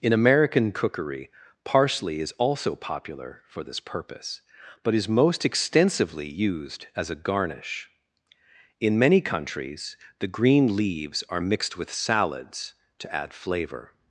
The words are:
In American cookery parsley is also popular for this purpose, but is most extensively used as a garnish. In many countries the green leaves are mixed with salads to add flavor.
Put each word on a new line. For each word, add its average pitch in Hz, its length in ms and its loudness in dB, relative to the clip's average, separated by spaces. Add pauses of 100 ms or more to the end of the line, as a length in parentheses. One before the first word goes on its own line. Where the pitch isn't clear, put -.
In 113 120 2
American 120 580 4
cookery 73 580 -4 (340)
parsley 110 580 0
is 78 180 -6
also 123 360 0
popular 69 720 -10
for - 160 -10
this - 160 -10
purpose, - 640 -10 (400)
but 110 140 2
is 98 120 2
most 131 380 4
extensively 98 800 2
used 78 680 -4
as 82 160 -4
a 80 40 -4
garnish. 90 760 -4 (880)
In 107 180 2
many 156 240 6
countries 73 760 -8 (200)
the - 80 -2
green 113 500 4
leaves 82 540 -4
are 87 100 -4
mixed 92 380 -2
with 85 160 -8
salads 78 800 -2 (240)
to - 160 -12
add 76 180 -4
flavor. 78 600 -6 (180)